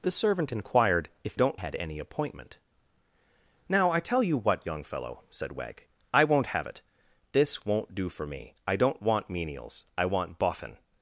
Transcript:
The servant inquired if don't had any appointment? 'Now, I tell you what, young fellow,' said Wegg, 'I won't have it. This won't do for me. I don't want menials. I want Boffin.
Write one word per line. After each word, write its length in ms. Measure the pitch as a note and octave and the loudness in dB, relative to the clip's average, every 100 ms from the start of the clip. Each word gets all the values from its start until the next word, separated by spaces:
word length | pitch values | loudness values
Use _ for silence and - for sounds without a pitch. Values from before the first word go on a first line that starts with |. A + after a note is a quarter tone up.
The 80 | F3+ | 0
servant 400 | - G#3+ F#3 D3 | 2 2 2 0
inquired 580 | A2+ - A#2+ A2 F2 D#2+ _ | -4 2 4 6 4 0 _
if 140 | - | -8
don't 260 | - C3 | 2 2
had 220 | - E2 - | 2 -8 -6
any 200 | E2 D2+ | -6 -6
appointment? 600 | D2 - D3 C#2+ B1 - _ _ _ _ _ _ _ _ _ _ - | -6 -6 -6 -8 -20 -20 _ _ _ _ _ _ _ _ _ _ -2
'Now, 240 | F#3+ F3+ | 2 4
I 80 | E3+ | 2
tell 220 | - B3+ | 0 0
you 140 | G3+ C#3 | 2 2
what, 280 | G#2 F2 | 2 0
young 180 | F#2 D#2 | -2 -8
fellow,' 400 | C#2+ C#2 B1 B1 _ | -6 -8 -8 -12 _
said 240 | - C2+ | -8 -8
Wegg, 340 | C2 A#1 - _ _ _ | -6 -10 -12 _ _ _
'I 120 | C3 | 2
won't 220 | D3+ C#3+ B2 | 4 2 2
have 200 | E2+ C#2+ | -4 -4
it. 140 | - _ _ _ _ _ | -12 _ _ _ _ _
This 340 | C3+ D3 - | 2 2 0
won't 300 | G#2 G#2+ - | 0 -2 -2
do 140 | F#2+ F#2 | -4 -4
for 180 | - D2 | -4 -8
me. 260 | C#2 - _ - | -8 -14 _ -4
I 80 | |
don't 260 | G2 B2+ - | 2 2 2
want 280 | G#2 G#2+ - | 0 0 0
menials. 560 | F2 E2 C2+ A1+ - - - | -4 -4 -6 -10 -12 -8 -2
I 100 | F#2 | 0
want 320 | F#2+ E2+ E2+ | 0 -2 0
Boffin. 380 | F#2 E2 A1 A1 _ _ | 0 0 -12 -14 _ _